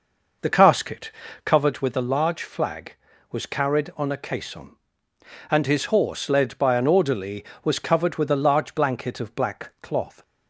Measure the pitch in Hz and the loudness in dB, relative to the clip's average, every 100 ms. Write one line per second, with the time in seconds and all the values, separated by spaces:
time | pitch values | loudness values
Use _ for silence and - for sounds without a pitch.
0 | _ _ _ _ 147 - 190 139 - - | _ _ _ _ -2 6 6 6 -6 -12
1 | - - - - - 151 143 127 131 127 | -14 -16 -20 -12 2 4 4 0 -2 -2
2 | 123 135 160 170 - - 123 80 85 - | -2 0 0 -2 -12 -6 -6 -6 -14 -20
3 | _ _ _ 117 - - 139 147 147 - | _ _ _ -10 -8 -4 0 0 -2 -6
4 | 143 139 - - - 82 - _ _ _ | -6 -6 -6 -8 -8 -14 -18 _ _ _
5 | _ _ - - - 156 131 143 - 214 | _ _ -20 -20 -2 0 2 -2 2 2
6 | 120 80 - 139 131 - 131 123 131 190 | 0 -4 0 0 0 0 2 2 4 2
7 | 143 113 98 101 - - 156 - - 165 | 2 -2 -4 -8 -12 -6 -4 -4 0 2
8 | 170 165 143 143 147 147 - - 139 120 | 2 -2 0 2 4 2 0 -2 -2 -2
9 | 127 - 110 - 113 - - _ - 143 | -6 -6 -8 -4 -4 -4 -18 _ -4 -4
10 | 95 - _ _ | -4 -12 _ _